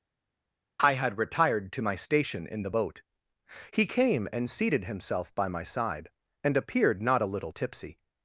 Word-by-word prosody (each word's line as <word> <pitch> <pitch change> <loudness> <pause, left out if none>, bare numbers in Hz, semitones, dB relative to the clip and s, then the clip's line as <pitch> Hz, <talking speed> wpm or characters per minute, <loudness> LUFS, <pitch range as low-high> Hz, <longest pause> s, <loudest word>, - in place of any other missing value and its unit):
I 145 -1 +8
had 125 -5 -1
retired 110 - +2
to 130 - -4
my 100 -2 0
station 140 - 0
in 110 -1 -6
the 100 - -5
boat 115 +3 -2 0.7
he 220 - +5
came 215 - +2
and 120 0 -2
seated 225 - +1
himself 95 -4 -5
by 100 - 0
my 85 -2 -5
side, - - -3 0.4
and 145 -1 +2
appeared 135 - +2
not 125 +2 +4
a 105 -2 -1
little 100 - -5
tipsy. - - -7
115 Hz, 165 wpm, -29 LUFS, 100-145 Hz, 0.7 s, I